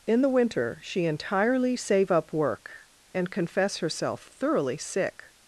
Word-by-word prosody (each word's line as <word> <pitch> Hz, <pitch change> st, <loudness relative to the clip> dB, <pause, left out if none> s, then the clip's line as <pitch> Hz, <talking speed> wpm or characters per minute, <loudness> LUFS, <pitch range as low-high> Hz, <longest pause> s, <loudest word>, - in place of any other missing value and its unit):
In 230 Hz, +4 st, +4 dB
the 280 Hz, -, +5 dB
winter 235 Hz, -, +1 dB
she 180 Hz, -3 st, -2 dB
entirely 220 Hz, -, +2 dB
save 195 Hz, -5 st, +2 dB
up 160 Hz, -2 st, +3 dB
work, 155 Hz, -2 st, -1 dB, 0.4 s
and 180 Hz, -1 st, -2 dB
confess 190 Hz, +1 st, 0 dB
herself 165 Hz, -3 st, -4 dB
thoroughly -, -, 0 dB
sick. -, -, -3 dB
195 Hz, 140 wpm, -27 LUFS, 170-235 Hz, 0.4 s, the